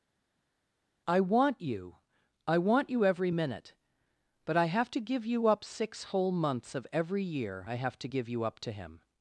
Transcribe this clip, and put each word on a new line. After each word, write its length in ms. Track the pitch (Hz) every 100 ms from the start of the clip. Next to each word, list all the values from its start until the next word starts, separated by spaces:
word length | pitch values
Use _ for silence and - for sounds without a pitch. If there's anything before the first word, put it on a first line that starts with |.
| _ _ _ _ _ _ _ _ _ _ -
I 140 | 185
want 400 | 185 226 285 247
you! 360 | 160 104 90 85 _ _ _ _ -
I 80 | 170
want 320 | 185 247 269
you 160 | 247
every 260 | 196 175 185
minute; 460 | 170 156 98 - _ _ _ _ _ _ _
but 120 | - 170
I 100 | 170
have 220 | 202 247
to 100 | 285
give 260 | 214 262 220
you 220 | 240 226
up 160 | 208
six 400 | - - 220 -
whole 260 | - 190 185
months 460 | 180 151 127 - 139
of 100 | 113
every 320 | 151 165 202
year 420 | 190 147 107 95 98
I 100 | 120
have 220 | 131 -
to 80 |
give 240 | 123 131 117
you 160 | 120
up 140 | 110 -
to 100 | -
him. 320 | 104 82 82 _ _